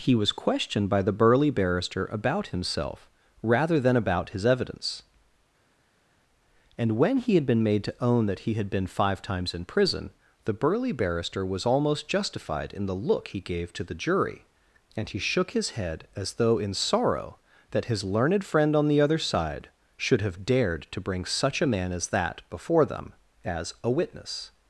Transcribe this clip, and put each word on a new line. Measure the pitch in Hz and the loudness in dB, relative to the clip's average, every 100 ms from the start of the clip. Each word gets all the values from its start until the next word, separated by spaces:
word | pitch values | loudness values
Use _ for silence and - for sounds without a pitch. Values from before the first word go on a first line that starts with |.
He | - | 4
was | 120 104 | 2 2
questioned | - - 277 - - 101 | 0 -2 -2 -2 -2 2
by | 101 | 2
the | 95 | 2
burly | 101 113 127 147 | 4 6 6 4
barrister | 120 92 90 85 95 95 | 2 0 0 -2 -4 -4
about | 107 117 185 - | -2 -2 -2 -4
himself | 90 87 - 71 - - _ _ _ | -4 -4 -4 -4 -8 -18 _ _ _
rather | 110 117 160 160 | 2 2 4 4
than | 127 | 6
about | 127 95 90 85 | 4 4 0 0
his | 101 110 | 0 2
evidence; | 127 101 - - - _ _ _ _ _ _ _ _ _ _ _ _ _ _ _ _ _ - | 2 0 -6 -8 -8 _ _ _ _ _ _ _ _ _ _ _ _ _ _ _ _ _ -2
and | 117 | 0
when | 110 165 269 | 2 2 2
he | 233 | 2
had | 185 | 2
been | 135 117 | 4 4
made | 110 104 | 4 2
to | - - | 0 -2
own | 123 120 107 | 2 4 2
that | 92 - | 0 -2
he | |
had | 110 101 | -2 -2
been | 101 92 | -2 -2
five | - 101 95 | 0 0 0
times | - 92 90 | -4 -4 -4
in | 87 | -6
prison, | 92 - 196 85 82 _ _ _ | -4 0 0 0 -8 _ _ _
the | - | -6
burly | 104 143 220 254 | 0 0 0 -2
barrister | 151 92 85 85 98 | 0 0 0 -4 -4
was | 92 95 | -4 -2
almost | 120 135 147 147 - | 2 2 2 -2 -2
justified | 185 202 - - 76 71 | -2 -2 -8 -6 -6 -6
in | - | -6
the | 98 | -4
look | 95 139 - - | -4 0 -2 -2
he | 101 | -10
gave | - 85 85 | -4 -6 -6
to | - | -8
the | 90 80 | -8 -6
jury, | - 185 117 - _ _ _ _ _ | 0 0 0 -6 _ _ _ _ _
and | - - | -8 -6
he | 104 | -4
shook | - - 180 | -2 -2 0
his | 233 208 | -2 -4
head | - 87 80 - | -6 -6 -6 -10
as | - 95 | -10 -8
though | - 117 117 | 0 2 4
in | 101 | 0
sorrow | 98 - 208 202 71 52 - _ _ _ | -2 0 2 2 -2 -6 -16 _ _ _
that | 110 - | -4 -2
his | 107 | -4
learned | 98 104 139 202 | -2 0 2 0
friend | 196 156 151 | 0 2 4
on | 151 151 | 4 4
the | 147 | 4
other | 147 160 | 4 2
side | - 95 80 71 - _ _ - | 0 -2 -2 -6 -14 _ _ -8
should | - 117 | 0 0
have | 104 90 | 0 -4
dared | 98 127 104 82 - | 0 2 2 -2 -6
to | - | -8
bring | 95 92 | -4 -4
such | - - 135 - | -4 -2 -2 0
a | 156 | 0
man | 101 90 | 0 0
as | 90 - | -4 -2
that | 104 85 - - | 0 -2 -6 -12
before | - - 165 | -12 0 2
them | 120 - - - _ _ | 2 -2 -12 -20 _ _
as | - 85 82 - | -6 -6 -6 -6
a | 117 | -2
witness. | 127 - - - - - _ | -2 -2 -8 -12 -12 -14 _